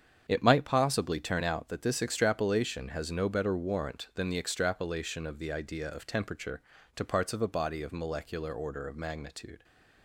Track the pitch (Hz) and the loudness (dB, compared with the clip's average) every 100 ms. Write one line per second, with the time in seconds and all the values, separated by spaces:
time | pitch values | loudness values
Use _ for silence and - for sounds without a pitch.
0 | _ _ - 98 113 143 - 131 139 135 | _ _ 0 4 8 6 6 4 4 2
1 | 85 80 - 90 85 80 - 85 120 123 | 2 -2 0 2 2 0 -4 -2 0 0
2 | 120 - 107 107 101 104 117 - 65 76 | -2 4 4 4 2 2 2 -4 -6 -6
3 | 78 85 98 98 101 92 90 98 71 - | -2 0 2 2 2 2 2 0 -2 -6
4 | - - 92 87 - - 90 92 87 82 | -10 -4 0 0 -2 2 2 2 -2 -2
5 | 78 - 80 73 78 76 78 80 76 - | -2 -4 -6 -4 -4 -4 -4 -4 -4 -6
6 | - 110 98 78 - - _ - - - | -4 -2 -2 -6 -6 -8 _ -20 -16 -8
7 | 101 95 92 110 110 87 80 78 76 85 | 0 2 2 0 0 0 0 -2 -4 -4
8 | 82 76 - 85 78 62 76 69 69 76 | -2 -4 -4 -6 -4 -4 -4 -4 -8 -6
9 | 80 78 76 - - - _ _ _ _ | -6 -6 -8 -12 -14 -18 _ _ _ _